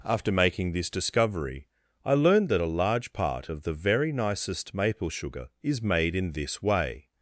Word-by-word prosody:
After 110 -1 0
making 90 -1 +3
this 90 0 -2
discovery, 85 - -1 0.4
I 140 - +3
learned 180 +7 +6
that - - +3
a 85 -1 -2
large 110 +6 0
part 65 +6 -3
of 75 -2 -8
the 85 - -3
very 100 - +1
nicest 100 -7 -3
maple 100 -3 -1
sugar 65 -4 -8 0.2
is 145 -5 -1
made 85 -5 +2
in 95 -4 -2
this 75 -2 -5
way! - - 0
95 Hz, 175 wpm, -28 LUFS, 85-115 Hz, 0.4 s, learned